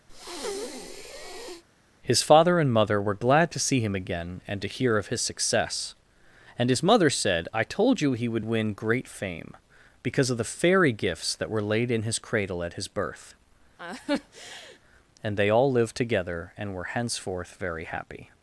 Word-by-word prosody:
His - - +4
father 165 +3 +7
and 140 -7 +3
mother 105 -2 +3
were 100 0 -2
glad 140 - +4
to 140 - -4
see 135 0 +3
him 110 -4 -2
again 90 -1 -7
and 100 -1 -6
to 100 - -4
hear 115 +1 0
of 100 - -3
his - - -3
success, - - 0 0.6
and 120 +2 +1
his 125 - +2
mother 230 +8 +6
said, - - +1
"I - - +1
told 230 0 +1
you 140 -3 +2
he 120 0 -3
would 115 -1 -3
win 110 -1 -1
great 115 +4 -2
fame 90 -5 -9 0.5
because 140 -2 0
of 125 - -1
the 115 - -3
fairy 175 -5 +4
gifts 105 - -2
that - - -6
were 110 0 -2
laid 110 +4 0
in 115 -2 0
his 115 -1 -1
cradle 95 -6 -3
at 85 0 -8
his 100 0 -6
birth." - - -8 1.9
And 105 -2 -5
they 100 0 +3
all 120 +6 +5
lived 120 -3 +1
together 90 -8 -3
and 105 -1 -8
were 90 -2 -8
henceforth 100 -7 -5
very - - -7
happy. - - -11
110 Hz, 170 wpm, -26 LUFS, 100-130 Hz, 1.9 s, father